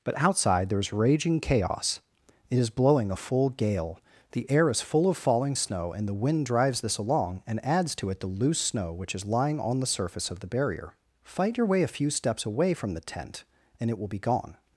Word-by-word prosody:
But - - -3
outside 100 - +4
there 100 - 0
is 100 0 -3
raging 145 +9 +3
chaos. 120 -10 0 0.5
It 125 - +1
is 120 -2 +3
blowing 130 -2 +4
a - - -2
full 130 +7 +1
gale: 105 -10 -3 0.3
the 120 +2 -5
air 155 +3 +5
is - - +1
full 160 +4 +2
of 185 - +2
falling 135 +4 +1
snow, 85 -8 -2
and 105 +2 -5
the 100 +1 -5
wind 150 +2 +1
drives 120 0 +2
this 110 -3 -1
along 105 - -1
and 110 -1 -5
adds 160 +2 +1
to 100 - -4
it 95 - -5
the 95 - -6
loose 130 - +1
snow 85 - -1
which 95 +2 -7
is 95 +1 -7
lying 130 +8 0
on 120 +4 -1
the 130 -1 +1
surface 90 -3 -3
of - - -10
the - - -11
Barrier. - - -3 0.3
Fight 210 +7 -2
your 235 - +3
way 190 -3 +3
a 160 - +2
few 145 +1 -2
steps 115 -6 -1
away 165 - +1
from 105 - -5
the 80 - -8
tent, - - -11 0.4
and 115 -1 -1
it 115 - -2
will 105 - -6
be 100 -2 -7
gone. - - -2
120 Hz, 230 wpm, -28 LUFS, 100-145 Hz, 0.5 s, air